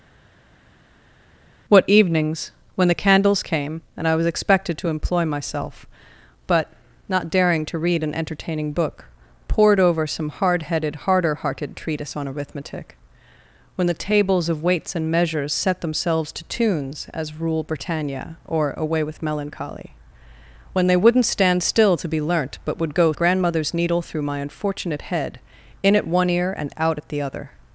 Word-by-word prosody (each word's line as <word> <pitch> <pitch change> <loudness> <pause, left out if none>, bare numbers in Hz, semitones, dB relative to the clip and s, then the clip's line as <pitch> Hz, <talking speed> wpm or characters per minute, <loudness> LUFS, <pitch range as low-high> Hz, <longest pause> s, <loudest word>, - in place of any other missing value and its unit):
What 200 -3 +9
evenings, 165 -6 +3 0.2
when 185 -1 +4
the 175 - +5
candles 195 +1 +4
came, 160 0 -3 0.2
and 165 - -1
I 160 - +3
was 165 +1 +1
expected 180 0 +1
to 180 - -3
employ 165 +2 -1
myself, 145 -2 -5 0.6
but, - - +2 0.4
not 185 -3 0
daring 175 -3 +3
to 165 - -5
read 170 0 0
an 150 -1 -3
entertaining 155 -1 -4
book, 160 - -3 0.4
pored 210 -1 +5
over 170 -4 +4
some 155 0 -4
hard 175 0 0
headed, 155 -2 -2
harder 175 -2 +1
hearted 145 0 -5
treatise 150 -3 -6
on 145 -1 -4
arithmetic; 145 +1 -9 0.8
when 180 - +1
the 175 - +1
tables 195 -2 +2
of 165 -1 -2
weights 180 -1 0
and 160 -1 -2
measures 160 -4 0
set 185 +2 0
themselves 160 -1 -1
to 170 - -9
tunes, 155 - -2
as 155 -1 -6
'Rule 160 0 -2
Britannia', 155 -1 -5
or 155 -3 0
'Away 155 0 0
with 155 +2 -9
Melancholy'; 150 -1 -6 0.8
when 185 -1 +2
they 180 0 +5
wouldn't 230 +5 +6
stand 180 -4 +3
still 200 -2 +4
to 170 - -6
be 160 -1 -2
learnt, 155 -3 -2
but - - -4
would 160 -3 -3
go 165 -1 +4
grandmother's 170 -1 +1
needle 170 0 0
through 155 -2 -6
my 145 0 -3
unfortunate 155 +2 -4
head, - - -4 0.4
in 195 +1 +5
at 210 - +2
one 180 +1 +2
ear 180 +2 +1
and 145 - -6
out 160 -1 0
at - - -16
the 145 -1 -3
other! 135 - -7
165 Hz, 160 wpm, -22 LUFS, 155-180 Hz, 0.8 s, What